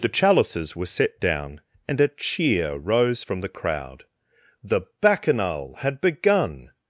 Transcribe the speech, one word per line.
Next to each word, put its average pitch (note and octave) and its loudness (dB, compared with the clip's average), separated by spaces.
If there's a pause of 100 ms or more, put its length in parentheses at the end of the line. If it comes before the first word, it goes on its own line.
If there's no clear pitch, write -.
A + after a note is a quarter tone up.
The A#2 0
chalices B2 2
were F2 -4
set - -2
down, D2 -4 (260)
and C3+ -4
a C#3+ 6
cheer F2+ 0
rose A#2 2
from F#2 -6
the F#2+ -6
crowd. C#2+ -6 (580)
The G2+ 0 (180)
Bacchanal G2 0
had C3+ -4
begun! D3 0 (180)